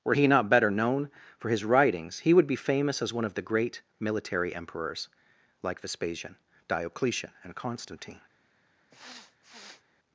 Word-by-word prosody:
Were - - +2
he 145 0 +5
not 135 -6 +5
better 120 -4 +6
known 125 +8 0 0.3
for 115 - -6
his 110 -2 0
writings, 100 - +3
he 165 - +5
would 175 -4 +8
be 135 - 0
famous 140 +1 0
as 115 -1 -2
one 115 -1 -2
of 105 - -5
the - - -4
great 110 +2 -2 0.2
military 105 -5 -3
emperors, 85 -1 -7 0.5
like - - -6
Vespasian, 85 -1 -7 0.3
Diocletian, 85 0 -3
and - - -16
Constantine. 120 -1 -10
115 Hz, 140 wpm, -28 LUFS, 105-135 Hz, 0.5 s, would